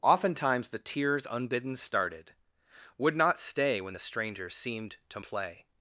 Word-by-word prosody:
Oftentimes 140 - +5
the - - -7
tears 140 -1 0
unbidden 125 +2 -2
started, 80 -9 -1 0.6
Would 155 +5 +3
not 160 +2 +5
stay 140 -8 +1
When 95 0 -9
the 90 - -10
stranger 100 -4 -4
seemed 110 +1 -5
to - - -9
play. - - -7
125 Hz, 145 wpm, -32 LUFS, 110-140 Hz, 0.6 s, Oftentimes